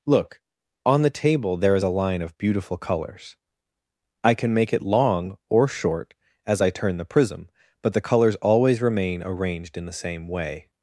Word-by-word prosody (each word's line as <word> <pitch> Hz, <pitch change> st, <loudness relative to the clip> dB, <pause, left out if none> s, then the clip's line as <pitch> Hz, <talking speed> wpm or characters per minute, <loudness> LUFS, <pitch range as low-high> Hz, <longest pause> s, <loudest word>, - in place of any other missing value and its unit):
Look! -, -, +2 dB, 0.4 s
on 140 Hz, +4 st, +4 dB
the 145 Hz, -, +4 dB
table 135 Hz, -12 st, 0 dB
there 100 Hz, +2 st, +4 dB
is 95 Hz, 0 st, +1 dB
a 95 Hz, -, +2 dB
line 95 Hz, -1 st, -1 dB
of 80 Hz, 0 st, -9 dB
beautiful 105 Hz, -2 st, -2 dB
colours. -, -, -6 dB, 0.9 s
I 115 Hz, -, +6 dB
can 115 Hz, 0 st, -2 dB
make 115 Hz, -1 st, +1 dB
it -, -, +2 dB
long 95 Hz, -1 st, +1 dB
or 115 Hz, +5 st, +5 dB
short, 80 Hz, -10 st, -4 dB, 0.3 s
as 105 Hz, -2 st, 0 dB
I 95 Hz, -, +4 dB
turn 90 Hz, -1 st, -3 dB
the 85 Hz, -, -7 dB
prism, 130 Hz, +2 st, 0 dB, 0.3 s
but -, -, 0 dB
the -, -, +1 dB
colours 115 Hz, -4 st, +3 dB
always 115 Hz, +5 st, +4 dB
remain 95 Hz, -7 st, -1 dB
arranged 90 Hz, -2 st, -6 dB
in 85 Hz, 0 st, -8 dB
the 85 Hz, -, -12 dB
same 85 Hz, -1 st, -8 dB
way. 85 Hz, -4 st, -7 dB
95 Hz, 185 wpm, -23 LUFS, 90-115 Hz, 0.9 s, I